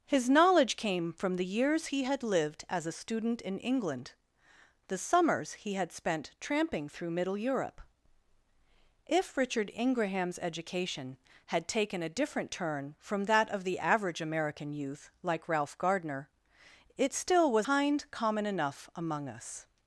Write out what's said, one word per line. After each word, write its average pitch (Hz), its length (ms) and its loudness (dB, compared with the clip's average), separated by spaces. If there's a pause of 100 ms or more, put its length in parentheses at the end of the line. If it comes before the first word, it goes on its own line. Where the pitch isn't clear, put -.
His 247 240 2
knowledge 311 460 8
came 175 380 -2
from 185 240 0
the 185 80 0
years 262 420 0
he 277 160 -2
had 269 200 -2
lived 165 460 0
as 170 160 -2
a 165 120 -6
student 226 440 -2
in 190 180 -4
England 180 540 -2 (760)
the 190 100 -4
summers 202 560 2
he 202 220 -6
had 185 180 -2
spent 160 480 -4
tramping 294 480 -2
through 170 240 -6
Middle 180 260 0
Europe. 220 420 -2 (1300)
If 349 320 0
Richard 247 380 0
Ingraham's 196 640 0
education 170 760 -6 (300)
had 170 200 -2
taken 208 340 -2
a 160 80 -4
different 233 400 -4
turn 147 480 -4
from 202 260 -4
that 220 260 4
of 196 140 -4
the 185 140 -2
average 185 420 2
American 156 540 -4
youth, 143 380 -8 (100)
like 165 260 -2
Ralph 151 300 0
Gardner, 160 500 -2 (680)
it 269 160 2
still 339 380 4
was 220 160 2
kind 285 500 2
common 214 340 0
enough 165 480 -2
among 151 360 -4
us. - 380 -14 (200)